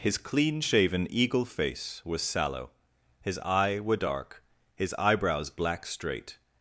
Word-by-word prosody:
His 105 0 +2
clean 150 +2 +1
shaven 90 - +4
eagle 125 +1 +3
face 125 - -4
was 85 -1 -3
sallow, 65 -3 -1 0.5
his - - -3
eye 100 +2 +2
were 110 +1 +1
dark, 70 -9 -4 0.3
his - - -3
eyebrows 75 -1 +3
black 85 +2 -3
straight. - - -6
95 Hz, 135 wpm, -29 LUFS, 85-125 Hz, 0.5 s, shaven